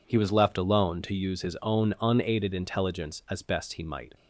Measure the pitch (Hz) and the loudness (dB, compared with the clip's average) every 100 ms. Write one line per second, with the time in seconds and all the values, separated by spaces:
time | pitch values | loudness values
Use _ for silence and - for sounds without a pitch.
0 | _ 117 101 107 107 - 92 104 92 85 | _ 2 4 4 4 2 2 4 2 0
1 | - 98 95 92 90 80 110 110 107 98 | -4 -2 -2 -2 -6 -6 0 2 2 0
2 | 113 120 - 113 98 92 92 - 95 90 | 2 2 2 0 0 -2 -4 -2 -2 -2
3 | 78 - - 92 - 85 - - 82 69 | -8 -10 -10 -10 -4 -4 -4 -10 -8 -10
4 | 58 - | -12 -20